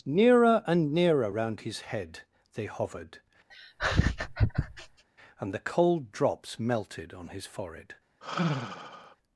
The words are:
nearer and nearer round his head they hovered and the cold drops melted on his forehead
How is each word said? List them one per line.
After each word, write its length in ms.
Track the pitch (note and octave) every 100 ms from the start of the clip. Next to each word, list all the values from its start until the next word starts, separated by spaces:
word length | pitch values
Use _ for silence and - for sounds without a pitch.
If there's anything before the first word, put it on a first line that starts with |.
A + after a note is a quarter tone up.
nearer 600 | C#3 D#3+ A#3+ B3 A#3 A3+
and 300 | - E3+ D3+
nearer 360 | D#3+ F3 D3+ G#2+
round 340 | G#2 A2+ G#2
his 200 | A2+ G2+
head 400 | - A2+ E2+ - - _ _
they 140 | - G#2
hovered 560 | - G#2 - F2 - _ _ _ - - _ - - - - - - - - - - - _ _ _ - _
and 160 | G#2
the 60 | G2+
cold 500 | - - F3 E3+ A#2
drops 480 | - C3 E2+ - -
melted 560 | A2+ A#2 F#2+ - E2
on 140 | F#2 E2+
his 180 | G2 -
forehead 480 | - F2+ D#2+ - - _ _ - - E3+ C3+ G#2+ - - - - _ _